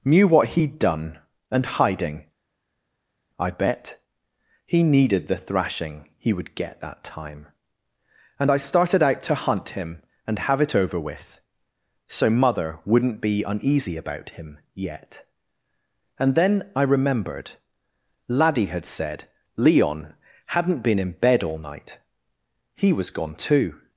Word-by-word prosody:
Knew 170 +9 +6
what 160 -4 +5
he'd 155 -2 -1
done 80 -1 -1 0.3
and - - +1
hiding, 75 +1 -1 1.1
I - - -2
bet! - - -3 0.7
He 170 0 +2
needed 135 - +3
the - - -1
thrashing 75 -2 -5
he 115 - -1
would 90 -3 -10
get - - -8
that - - -13
time, 75 -1 -12 0.9
and 140 0 +2
I 140 - +4
started 175 +6 +3
out 135 -3 +3
to - - +2
hunt - - -2
him 80 -3 -9 0.2
and 110 -1 -4
have 135 +1 0
it 150 0 +2
over 90 -2 +1
with, 75 - -11 0.7
so 110 - +2
mother 115 -11 +1
wouldn't 120 +1 +1
be 105 -1 -1
uneasy 105 - +1
about 80 - -9
him 75 -3 -16 0.2
yet; - - -11 0.9
and 135 0 +2
then 195 +3 +3
I 140 - +1
remembered 135 -5 0 0.8
Laddie 130 -3 +2
had 90 -3 -7
said - - +2 0.3
Leon 75 +1 +2 0.3
hadn't 175 -5 -1
been 110 -4 +1
in 90 -2 -3
bed 125 +6 +2
all 80 0 -5
night. 75 -1 -13 0.7
He 200 -1 +2
was 95 - -1
gone 80 -1 -7
too! 135 - +1
115 Hz, 140 wpm, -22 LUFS, -, 1.1 s, Knew